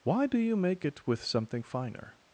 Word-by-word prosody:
Why 255 Hz, +10 st, +4 dB
do 260 Hz, -3 st, +2 dB
you 225 Hz, 0 st, +3 dB
make 185 Hz, -4 st, +1 dB
it 145 Hz, +1 st, -4 dB
with 120 Hz, -2 st, 0 dB
something 120 Hz, 0 st, -1 dB
finer?" 125 Hz, -2 st, -7 dB
150 Hz, 205 wpm, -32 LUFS, -, -, Why